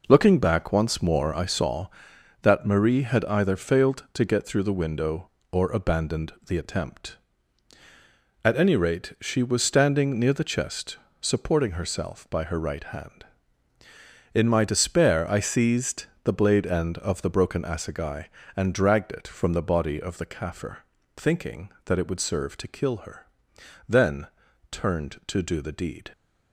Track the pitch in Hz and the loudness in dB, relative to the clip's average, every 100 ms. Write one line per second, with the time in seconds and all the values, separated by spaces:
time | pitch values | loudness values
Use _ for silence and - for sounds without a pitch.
0 | - 139 214 175 90 82 - 101 110 - | 8 8 8 6 4 2 2 0 0 -2
1 | 87 78 76 78 87 - 71 64 98 - | 0 2 0 -4 -4 -2 -2 -4 -8 -14
2 | - - _ _ 107 101 104 101 110 127 | -20 -20 _ _ 4 4 4 4 4 2
3 | 123 123 - 104 95 95 - 135 135 135 | 2 0 0 0 0 -2 2 2 2 0
4 | - - 110 104 - 104 98 95 80 78 | -10 -2 0 0 0 -2 0 -2 -2 -2
5 | 80 80 - _ _ 90 92 110 92 82 | -4 -4 -10 _ _ 0 0 0 0 0
6 | 80 80 78 - - 87 - 98 78 - | 0 -4 -6 -10 -6 -6 -4 -6 -6 -10
7 | - - _ _ _ _ _ - - - | -20 -20 _ _ _ _ _ -20 -20 -20
8 | _ _ _ _ - 123 190 127 85 85 | _ _ _ _ 0 4 2 4 2 -2
9 | - - - 131 123 123 - 143 143 143 | -8 -14 -6 -2 0 0 2 4 4 2
10 | 139 120 123 143 - - 73 - - - | 0 2 0 0 -2 -4 -4 -8 -12 -16
11 | _ _ - 127 - 156 123 85 85 - | _ _ -4 -4 0 0 0 -4 -6 -6
12 | 85 82 - 82 80 85 80 71 - - | -8 -12 -6 -6 -2 -4 -4 -6 -10 -12
13 | - _ - _ _ _ _ _ - - | -14 _ -20 _ _ _ _ _ -20 -20
14 | - - _ 113 117 113 107 104 - 170 | -20 -20 _ 0 2 2 2 0 0 4
15 | 151 80 82 104 - 127 117 120 127 - | 4 4 0 -2 0 0 2 0 -4 -10
16 | - _ - 95 104 104 87 87 82 82 | -16 _ -4 2 4 4 4 -2 -2 -4
17 | 101 95 92 95 90 90 - 80 - 82 | -4 -4 0 2 2 0 -4 -8 -8 -6
18 | 78 73 - - - - 95 87 98 107 | -6 -8 -12 -20 -10 -2 -2 2 4 4
19 | - - - - 92 85 80 85 80 73 | 0 -14 -14 -2 0 0 0 0 0 -6
20 | 90 - 82 - 87 - - - _ _ | -8 -10 -12 -10 -10 -10 -14 -14 _ _
21 | _ - 147 170 - 58 98 _ - 90 | _ -4 -2 -2 -6 -12 -16 _ -2 -2
22 | 85 92 - 80 69 - - - 139 117 | -2 -4 -4 -4 -4 -8 -16 -6 -4 -4
23 | - - _ _ _ - - - - 120 | -10 -20 _ _ _ -20 -20 -20 2 4
24 | 98 71 - _ _ _ _ - 101 85 | 4 -2 -12 _ _ _ _ -4 -2 -2
25 | 71 - - 101 82 82 73 73 85 - | -6 -12 -6 -4 -2 -4 -6 -8 -8 -8
26 | - - _ _ _ | -18 -20 _ _ _